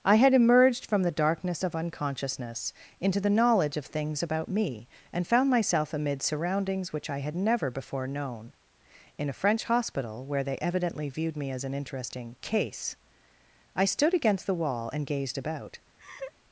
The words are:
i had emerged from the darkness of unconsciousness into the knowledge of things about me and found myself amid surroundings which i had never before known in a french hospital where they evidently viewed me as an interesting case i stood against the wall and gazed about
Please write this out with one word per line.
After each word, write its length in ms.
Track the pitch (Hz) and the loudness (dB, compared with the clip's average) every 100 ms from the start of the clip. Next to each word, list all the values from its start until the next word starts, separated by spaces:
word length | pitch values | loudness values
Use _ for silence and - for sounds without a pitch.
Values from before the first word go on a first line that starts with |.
i 120 | 180 | 6
had 180 | 220 262 | 6 8
emerged 540 | 254 233 247 262 240 - | 8 8 8 8 4 0
from 160 | 202 | 2
the 80 | 175 | 2
darkness 500 | 165 156 165 180 175 | 2 2 2 -2 -2
of 120 | 180 | -2
unconsciousness 960 | 165 170 - 147 139 135 - 120 117 - - - _ | -2 -4 -4 -4 -2 -4 -4 -8 -6 -8 -10 -20 _
into 220 | 196 190 | 0 2
the 80 | 196 | 2
knowledge 480 | 208 240 220 151 151 | 4 4 4 2 -2
of 80 | |
things 380 | - 156 151 151 | -4 -4 -2 -2
about 260 | 160 160 - | -2 -2 -2
me 380 | 196 185 110 117 - - | -2 -2 -4 -12 -20 -8
and 140 | - 175 | -6 2
found 220 | 240 269 | 2 4
myself 440 | 247 214 160 151 | 2 2 0 0
amid 300 | 151 147 143 | -2 -2 -2
surroundings 680 | - 151 175 196 196 190 185 | -2 -2 0 -2 -2 -4 -4
which 180 | 151 - | -6 -4
i 100 | 143 | -4
had 180 | 143 | -4
never 340 | 160 208 233 135 | -2 0 0 0
before 380 | 127 - 135 131 | -4 -6 -6 -4
known 460 | 143 139 113 113 _ _ _ _ - - - | -4 -6 -8 -12 _ _ _ _ -20 -20 -4
in 120 | 147 | -4
a 120 | - | 0
french 240 | 202 220 | 0 0
hospital 600 | - 240 233 - 117 110 | 0 -2 0 -4 -4 -8
where 200 | 135 139 | -4 -2
they 120 | 135 135 | -2 -2
evidently 480 | 175 175 170 - 147 | -2 0 -2 -4 -6
viewed 260 | 143 160 | -2 -4
me 160 | 147 139 | -2 -6
as 140 | 127 | -4
an 80 | 131 | -4
interesting 640 | 135 139 135 120 127 117 120 | -4 -6 -8 -8 -10 -12 -12
case 540 | - 220 120 - - - _ _ _ _ _ _ _ - | -2 0 0 -6 -12 -12 _ _ _ _ _ _ _ -2
i 100 | 196 | 0
stood 280 | - 302 | 2 2
against 320 | 349 220 196 - | 4 2 0 -2
the 80 | |
wall 380 | 175 156 120 113 | -2 -2 -2 -4
and 160 | 147 139 | -4 -2
gazed 300 | 143 135 - | -2 -2 -4
about 420 | 139 156 107 - _ _ - - 539 _ _ | -6 -8 -10 -16 _ _ -20 -14 -14 _ _